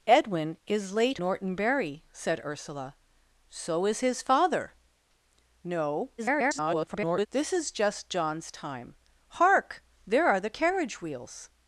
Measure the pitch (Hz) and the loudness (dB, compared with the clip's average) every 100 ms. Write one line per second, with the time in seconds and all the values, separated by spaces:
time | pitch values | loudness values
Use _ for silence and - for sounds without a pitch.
0 | - 262 262 170 156 160 - 208 196 208 | 8 6 6 -2 -2 -6 -4 -4 -2 0
1 | 247 262 180 190 190 185 214 277 165 143 | 0 0 -2 -2 -4 -2 0 0 -2 -8
2 | _ - - 160 147 147 - 143 131 - | _ -8 -4 -2 -4 -10 -10 -10 -12 -14
3 | _ _ _ _ _ - - 165 202 214 | _ _ _ _ _ -12 -2 0 0 2
4 | 254 240 - 262 359 196 104 _ _ _ | 0 -2 2 4 4 2 -4 _ _ _
5 | _ _ _ _ _ _ 175 175 151 151 | _ _ _ _ _ _ -6 -2 -2 -2
6 | 262 - 226 294 262 285 311 165 - - | -6 -6 -2 0 0 0 0 0 -2 -4
7 | 165 180 208 254 302 370 - - 208 - | 0 0 0 -2 0 -2 -2 0 0 0
8 | - 185 156 156 - - 156 131 123 - | -6 -2 -2 -4 -10 -12 -10 -10 -12 -20
9 | _ _ _ - 349 370 - - _ _ | _ _ _ 2 6 6 2 -20 _ _
10 | - 240 330 196 208 - 330 381 269 - | 0 2 4 2 0 0 0 2 -2 -6
11 | 165 131 123 - - _ | -10 -10 -12 -18 -20 _